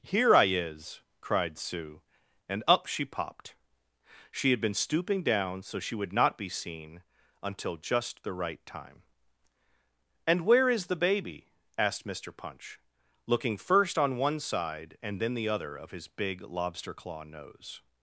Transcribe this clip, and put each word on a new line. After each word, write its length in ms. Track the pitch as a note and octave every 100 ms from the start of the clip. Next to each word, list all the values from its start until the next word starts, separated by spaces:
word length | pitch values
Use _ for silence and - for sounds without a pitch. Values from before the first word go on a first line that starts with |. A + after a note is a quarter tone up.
"Here 320 | - G#3 B3
I 100 | F3
is!" 560 | G2+ F#2 E2+ D#2 D#2+ - _ _
cried 380 | - G#2 F2 D2+
Sue, 420 | - F2 D#2 D#2 _ _ _ _ -
and 140 | G2+ A2+
up 200 | F3+ -
she 180 | -
popped. 480 | C#3 - D#2 - - - _ _ _ _ _ - -
She 180 | - C3+
had 100 | B2
been 140 | G#2+
stooping 480 | G2+ - D#3 F3+ G3
down 400 | C#3 G#2+ F#2 F#2
so 180 | - G2
she 140 | -
would 180 | A2 G2
not 280 | G#2+ C#3+ -
be 100 | F#2+
seen 540 | - F2 D#2+ D#2 E2+ _ _ _ _
until 340 | G2+ G2 G2 E2
just 460 | - A#2+ A#2 -
the 100 | G#2
right 320 | F2+ E2+ -
time. 380 | - D#2+ C#2 D2 _ _ _ _ _ _ _ _ _ _ _ _
"And 180 | - F3
where 280 | E3+ B3 C4
is 160 | A#3 F3
the 80 |
baby?" 540 | E3+ F3 G3+ A2 D2+ _ _ _ -
asked 260 | G#2 -
Mister 280 | G#2 F#2 -
Punch, 480 | - D#2+ C2+ - - _ _ _ _ -
looking 300 | A#2 B2 G2+
first 420 | - F#3+ F#3+ -
on 180 | C#3 B2
one 220 | C#3 D3+
side 580 | - G2 E2 D#2 D#2 D#2+
and 180 | G#2+ G2
then 140 | A2+
the 120 | B2 G#2+
other, 280 | G#2+ D2+
of 160 | C#2+ D#2+
his 160 | F2+ -
big 340 | - G2 F#2
lobster 540 | G2+ F2 F2 E2+ -
claw 320 | F2 F2+ D#2+
nose. 560 | D2+ D#2 D2 - - - _ _